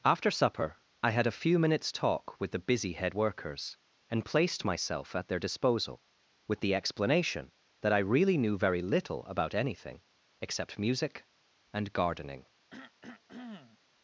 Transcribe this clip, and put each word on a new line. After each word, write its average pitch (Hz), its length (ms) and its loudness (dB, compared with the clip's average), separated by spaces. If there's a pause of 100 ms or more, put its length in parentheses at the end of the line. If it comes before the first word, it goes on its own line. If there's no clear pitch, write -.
After 170 280 4
supper 85 460 0 (260)
I 117 80 4
had 117 160 4
a 113 100 0
few 170 220 4
minutes 160 320 2
talk - 480 -2
with 98 120 -2
the 92 80 -2
busy 104 340 0
head 90 220 -2
workers, 98 640 -4 (340)
and 117 140 0
placed 170 400 0
myself 82 500 -2
at 90 140 -4
their 92 100 0
disposal, 110 640 -2 (460)
with 107 120 -2
the 98 160 2
explanation 101 760 0 (300)
that 107 120 2
I 101 60 6
really 151 380 4
knew 107 200 2
very 92 240 2
little 95 460 -2
about 87 280 -2
anything, 104 460 -4 (400)
except - 380 -6
music 127 460 -2 (480)
and 104 200 -4
gardening. 76 560 -2 (1600)